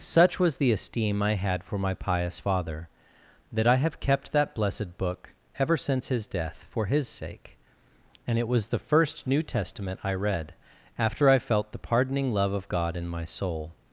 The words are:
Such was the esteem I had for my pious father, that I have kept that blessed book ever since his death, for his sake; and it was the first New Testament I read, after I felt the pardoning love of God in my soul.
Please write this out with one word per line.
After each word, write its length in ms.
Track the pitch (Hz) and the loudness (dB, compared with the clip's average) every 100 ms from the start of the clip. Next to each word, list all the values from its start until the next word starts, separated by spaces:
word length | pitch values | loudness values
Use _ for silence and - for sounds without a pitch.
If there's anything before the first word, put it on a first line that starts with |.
Such 380 | - 160 175 - | 2 4 4 4
was 180 | 180 - | 0 2
the 140 | 131 | 2
esteem 500 | 107 - 117 107 101 | 2 0 -2 0 0
I 140 | 104 | 0
had 280 | 104 98 92 | 0 0 -2
for 140 | - 101 | -2 -2
my 160 | 95 | -2
pious 460 | 95 - 90 87 - | -2 -2 0 0 -2
father, 500 | 101 92 85 78 82 _ _ _ - _ _ | 0 0 -2 -8 -10 _ _ _ -20 _ _
that 160 | 110 113 | 0 2
I 80 | |
have 240 | 131 156 - | 4 2 -2
kept 320 | - 139 - | 0 0 2
that 240 | 151 147 | 0 0
blessed 420 | - 101 - 95 - | 0 -2 0 -6 -2
book 360 | 92 90 - _ _ - | -4 -4 -12 _ _ -4
ever 180 | 135 165 | 0 0
since 300 | - 131 - | 0 -2 0
his 180 | 123 | -4
death, 400 | 104 92 80 - - | -2 -4 -4 -8 -8
for 140 | 113 | -4
his 240 | 98 143 131 | 0 0 0
sake; 480 | - 76 - - - _ _ _ _ _ - | -4 -6 -12 -20 -20 _ _ _ _ _ -10
and 140 | - 117 | -2 0
it 80 | 117 | 2
was 220 | 123 104 | 0 0
the 100 | 110 | -4
first 480 | - 151 156 - 127 | 2 4 4 -2 -2
New 160 | 139 | -2
Testament 560 | 160 113 92 - 95 92 | 0 -2 -4 -6 -6 -4
I 120 | 98 | -4
read, 420 | 95 101 90 78 - _ - - - | -2 -2 -2 -6 -14 _ -20 -18 -4
after 320 | 113 - 139 | -4 2 4
I 100 | 131 | 4
felt 340 | - 107 - | 2 0 0
the 100 | - | -10
pardoning 500 | - 117 131 139 135 | 0 0 2 0 0
love 200 | 104 98 | 0 0
of 160 | 101 - | -2 -2
God 260 | 90 85 | -2 -2
in 140 | 87 87 | -2 -4
my 160 | 85 | -4
soul. 480 | 82 - 95 80 78 - _ | -6 -4 -4 -4 -8 -14 _